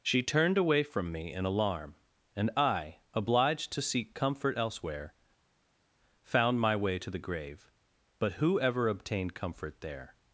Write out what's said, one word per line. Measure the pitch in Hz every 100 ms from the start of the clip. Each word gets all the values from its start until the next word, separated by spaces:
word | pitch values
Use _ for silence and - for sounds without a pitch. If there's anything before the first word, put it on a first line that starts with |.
She | - 127
turned | 123 147 165 190
away | 170 147
from | 143 - 87
me | 82 82
in | 87
alarm, | 95 98 104 85 76 - _ _ _
and | - 104 -
I, | 143 95 78 - _
obliged | 113 104 120 135 156 -
to | -
seek | - 127 110
comfort | - 139 139 139 117
elsewhere, | 113 - 82 73 76 _ _ _ _ _ _ _ _ _ _ _
found | - 127 117 123
my | 110
way | 107 101 92
to | -
the | 87
grave, | 85 85 73 73 - _ _ _ _ _
but | 107
who | - 156 190
ever | 131 123 113
obtained | 101 - 101 90
comfort | - 90 - 78 -
there? | 80 67 65 _ _